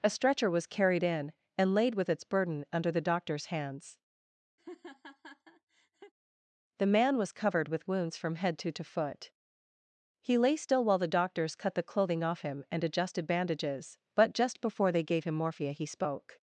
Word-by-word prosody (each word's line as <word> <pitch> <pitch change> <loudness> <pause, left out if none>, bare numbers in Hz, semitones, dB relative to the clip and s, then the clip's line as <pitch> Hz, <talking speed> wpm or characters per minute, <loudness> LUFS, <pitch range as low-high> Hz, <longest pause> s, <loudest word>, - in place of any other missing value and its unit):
A 210 - +6
stretcher 250 +1 +3
was 170 -1 0
carried 185 -3 +2
in 155 -4 -1 0.2
and 190 0 +4
laid 230 +4 +4
with 185 -4 -1
its 165 -2 0
burden 170 -7 -1
under 170 0 +1
the 170 0 0
doctor's 170 -2 -1
hands. 145 -5 -7 2.8
The 195 - +2
man 240 +7 +5
was 205 -5 -1
covered 175 -8 0
with 160 0 -4
wounds 185 -3 -2
from 165 -1 -4
head 170 -2 -1
to 170 - -3
to 165 - -8
foot. - - -6 0.9
He 245 -2 +2
lay 255 +6 +5
still 260 -5 +2
while 195 -3 +5
the 175 - 0
doctors 175 -2 0
cut 195 -3 -3
the 175 - 0
clothing 175 -2 0
off 170 +1 -2
him 140 -1 -6
and 165 0 -2
adjusted 175 +2 -1
bandages, 160 -6 -2 0.2
but 215 +2 +6
just 245 0 +1
before 205 -5 +2
they 170 -1 +2
gave 165 0 0
him 165 -2 -3
morphia 160 -2 -2
he 150 +1 -6
spoke. 145 -2 -6
175 Hz, 175 wpm, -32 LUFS, 160-200 Hz, 2.8 s, A